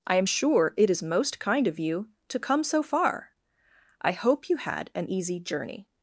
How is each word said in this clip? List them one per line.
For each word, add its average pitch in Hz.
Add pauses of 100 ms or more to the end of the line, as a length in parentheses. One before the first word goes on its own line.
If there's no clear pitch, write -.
I 185
am 185
sure 190
it 214
is -
most 185
kind 240
of 160
you 165 (200)
to 247
come 294
so 311
far. - (720)
I 180
hope 254
you 339
had -
an 180
easy 180
journey." 156 (140)